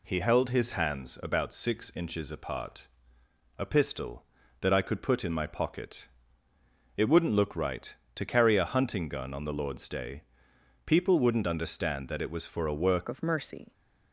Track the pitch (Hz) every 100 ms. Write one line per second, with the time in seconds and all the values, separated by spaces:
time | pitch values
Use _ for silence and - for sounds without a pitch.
0 | - 90 101 123 127 127 120 - 80 69
1 | 64 - 80 82 73 - - 113 - -
2 | 85 82 71 73 - 65 52 - - _
3 | _ _ _ _ _ - 101 147 131 -
4 | 64 58 _ _ _ _ 95 95 95 104
5 | - 123 90 82 76 - 82 - 55 -
6 | - _ _ _ _ _ _ _ _ -
7 | 110 165 165 101 101 85 71 64 - -
8 | _ - - 123 117 104 82 127 131 101
9 | 78 69 67 69 76 73 71 69 - 73
10 | 62 71 _ _ _ _ _ _ - 165
11 | 180 175 123 113 90 82 80 - 85 69
12 | 69 76 73 82 - - 78 76 92 90
13 | - 131 165 160 - - - _ _ _
14 | _